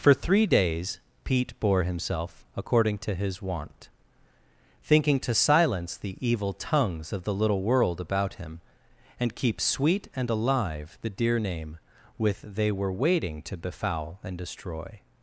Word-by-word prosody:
For 140 -1 +9
three 200 +9 +3
days 90 - +2 0.2
Pete 130 -2 0
bore 95 -3 +3
himself 85 -1 -4 0.2
according 110 -3 +2
to 105 - -1
his 95 0 -3
wont, 90 -7 -7 0.9
thinking 150 -2 +5
to 120 -2 -2
silence 130 - +4
the 95 -2 -8
evil 115 -6 0
tongues 95 - -1
of 95 -3 -4
the 105 +1 -2
little 105 -1 +1
world 110 -5 +2
about 95 +3 -1
him, 85 -4 -11 0.6
and 120 -2 -1
keep 120 -4 -1
sweet 165 +9 +2
and 130 -2 -1
alive 110 - -1
the 115 - -3
dear 115 +4 +1
name 80 -7 -4 0.4
with 105 -3 +1
they 105 +1 -1
were 95 -1 -1
waiting 100 - 0
to 95 +3 -7
befoul 85 0 -5
and 90 -1 -7
destroy. 90 +3 -8
100 Hz, 150 wpm, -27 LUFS, 90-120 Hz, 0.9 s, For